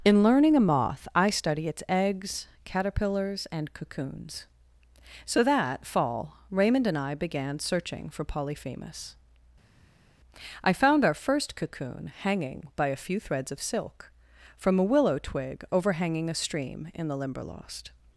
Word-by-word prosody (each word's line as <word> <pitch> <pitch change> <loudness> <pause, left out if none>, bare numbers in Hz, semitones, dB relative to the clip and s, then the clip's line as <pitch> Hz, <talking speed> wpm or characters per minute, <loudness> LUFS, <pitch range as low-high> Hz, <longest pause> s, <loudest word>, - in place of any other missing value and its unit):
In 205 0 +8
learning 280 +8 +8
a - - +7
moth 140 - +2
I 175 +5 +6
study 160 -5 0
its 155 - -6
eggs, 190 +1 0 0.2
caterpillars, 195 +1 -2
and 155 -3 -6
cocoons, 150 -3 -10 0.8
so - - +4
that 280 +2 +2
fall - - -2
Raymond 215 +6 +4
and 180 -6 +1
I 140 +1 -3
began 145 -3 -4
searching 175 +2 -3
for 155 +1 -7
Polyphemus. 145 - -8 1.5
I 190 - +6
found 275 +9 +6
our 150 - +5
first 275 - -1
cocoon - - -8
hanging 175 -7 -3
by 150 - +2
a 135 -1 -4
few 190 +2 -3
threads 130 -11 -5
of 140 - -9
silk, - - -5 0.4
from 190 -1 +2
a 185 - +5
willow 265 - +4
twig 135 -3 -7
overhanging 175 -4 +1
a 165 - -4
stream 150 -1 -4
in 165 -2 -5
the 140 - -4
limberlost. 130 - -9
175 Hz, 140 wpm, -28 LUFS, 145-200 Hz, 1.5 s, In